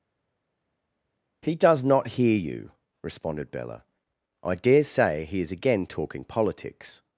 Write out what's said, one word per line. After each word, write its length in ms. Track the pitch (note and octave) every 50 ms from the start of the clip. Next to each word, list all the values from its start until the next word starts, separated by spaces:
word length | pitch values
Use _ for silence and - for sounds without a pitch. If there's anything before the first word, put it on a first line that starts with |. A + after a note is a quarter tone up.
| _ _ _ _ _ _ _ _ _ _ _ _ _ _ _ _ _ _ _ _ _ _ _ _ _ _ _ _ -
"He 120 | D3+ E3+
does 280 | D#3+ G3 E3+ D#3+ C3+ B2+
not 240 | C#3 C#3 C3+ - A#2+
hear 300 | - - B2 A#2 A2 G#2
you," 340 | E2+ C#2+ B1 A1+ G#1+ - _ _ _ _ _ _
responded 500 | - E2 - - - E2 D2+ D2+ C#2+ _
Bella. 320 | - C2 A#1+ A#1+ A1 A1+ _ _ _ _ _ _ _ _ _ _ _ _
"I 140 | - - F#2
dare 260 | F2 - A#2+ C3+ D3
say 440 | D3 - - - A#2 F#2 D2+ D2+ D#2+
he 160 | D2+ G2 F#2+
is 100 | F2 D#2
again 340 | F#2 F2 - C3+ A#2+ G2 F2+
talking 380 | - - - D#2 - - C#2 C2
politics." 800 | - - A2+ A2 F#2+ - - - - - _ - - - - _ _ _